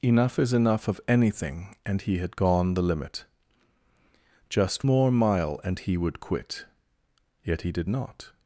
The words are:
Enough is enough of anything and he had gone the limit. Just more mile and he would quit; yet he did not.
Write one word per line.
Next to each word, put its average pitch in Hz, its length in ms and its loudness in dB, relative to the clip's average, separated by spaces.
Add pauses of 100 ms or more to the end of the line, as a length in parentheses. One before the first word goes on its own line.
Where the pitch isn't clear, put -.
Enough 123 360 2
is 127 120 0
enough 113 360 2
of 104 200 -4
anything 98 680 0 (100)
and 98 160 -2
he 95 160 -2
had 90 180 -6
gone 90 380 2
the 90 80 0
limit. 80 440 -4 (1200)
Just - 380 0
more 131 280 4
mile 98 540 2
and 92 140 -2
he 92 180 -2
would 85 240 -2
quit; - 460 -6 (760)
yet 82 200 -4
he 87 80 -4
did 82 180 -4
not. 117 460 -8 (140)